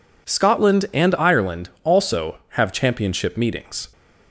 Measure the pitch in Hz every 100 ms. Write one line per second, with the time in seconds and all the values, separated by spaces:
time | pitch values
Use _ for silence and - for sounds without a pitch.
0 | _ _ - - 196 226 208 196 196 -
1 | 180 - 165 147 95 85 90 _ 156 185
2 | - 85 80 - _ - 104 - 131 117
3 | 101 90 92 - 117 78 - - - _
4 | _ _ _